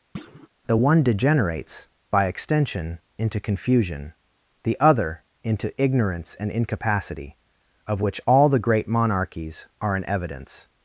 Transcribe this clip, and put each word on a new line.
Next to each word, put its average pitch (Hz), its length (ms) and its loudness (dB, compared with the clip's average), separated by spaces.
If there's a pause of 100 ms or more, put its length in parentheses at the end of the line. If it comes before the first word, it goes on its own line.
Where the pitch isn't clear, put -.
(680)
The 113 80 2
one 143 280 4
degenerates, 113 840 0 (220)
by 98 160 2
extension, 92 720 -2 (200)
into 107 200 -2
confusion; 92 760 0 (480)
the - 180 -2
other, 113 420 2 (200)
into 113 340 -2
ignorance 113 600 0
and 104 140 -4
incapacity, 101 880 -4 (480)
of 107 140 -2
which 101 280 -2
all 135 200 6
the 135 120 4
great 110 280 0
monarchies 95 800 -2 (140)
are 101 140 -2
an 95 100 -4
evidence. 85 640 -6 (180)